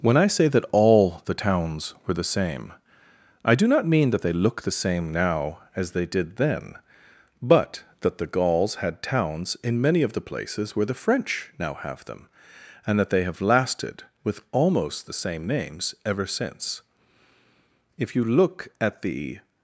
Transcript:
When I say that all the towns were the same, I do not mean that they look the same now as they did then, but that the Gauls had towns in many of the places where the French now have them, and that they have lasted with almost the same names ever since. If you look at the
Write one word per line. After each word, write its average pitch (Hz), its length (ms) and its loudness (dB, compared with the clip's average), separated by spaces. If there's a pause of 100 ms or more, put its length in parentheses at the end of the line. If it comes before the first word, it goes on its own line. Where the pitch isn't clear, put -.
When 117 160 4
I 175 80 6
say 175 220 2
that 135 240 2
all 104 540 6
the 90 100 -2
towns 85 580 -2 (140)
were 92 80 0
the 85 80 -4
same, 78 500 -4 (720)
I 113 80 6
do 170 140 4
not 262 180 4
mean 156 240 4
that 110 140 0
they 87 100 2
look 90 300 0
the 95 80 -2
same 87 400 -2
now 82 500 -2 (140)
as 92 160 -4
they 87 160 -2
did 90 300 -4
then, 101 360 -2 (640)
but 127 440 2 (160)
that - 180 0
the 85 80 -4
Gauls 90 500 0
had 85 280 -6
towns 87 600 -4
in 120 180 -2
many 160 200 2
of 123 120 -2
the - 140 -6
places 69 480 -8
where 107 120 0
the 123 80 -6
French - 680 -2
now 78 140 -4
have 67 320 -12
them, 50 220 -14 (580)
and 104 120 2
that 101 120 2
they 92 140 2
have 90 180 -4
lasted 120 600 0 (200)
with 104 160 -4 (120)
almost 127 540 0
the - 80 -14
same 82 320 -6
names 92 480 -6 (120)
ever 98 200 -2
since. - 560 -8 (1160)
If 120 180 -6
you 123 80 2
look 139 460 0 (100)
at 107 220 -2
the 73 380 -6 (240)